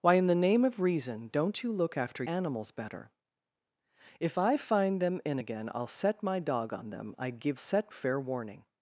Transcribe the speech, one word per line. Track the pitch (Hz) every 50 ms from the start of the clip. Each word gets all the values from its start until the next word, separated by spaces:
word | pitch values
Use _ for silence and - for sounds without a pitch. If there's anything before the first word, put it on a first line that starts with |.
Why | - 175 180
in | 185 185
the | 180 175
name | 175 180 185 208 240 254
of | 262 247 -
reason | 180 180 175 151 120 127 113 107 117 110
don't | - 143 156 202 208 -
you | - 240
look | 220 190 170 160 -
after | 147 123 - - - 127
animals | 151 170 185 185 156 131 113 110 -
better? | _ - 113 107 - - - - _ _ _ _ _ _ _ _ _ _ _ _ _ _ _ _ _ _ - - - -
If | 165 165 - 180
I | 180 220 285
find | 285 - - 226 202 196 196 196 185
them | 180 180 180 180 -
in | 156 143
again | 131 113 117 113 110 110 117 -
I'll | 117 120
set | 117 - - - 202 214 -
my | - 190 190 185
dog | 160 156 135 120 117 110 113
on | - 123 107
them, | 104 104 110 107 -
I | - 131 127
give | 120 113 - 143 139
set | - - - - 202 214 -
fair | - - - 131 131 139
warning." | 135 127 131 123 113 107 101 147 - _ _ _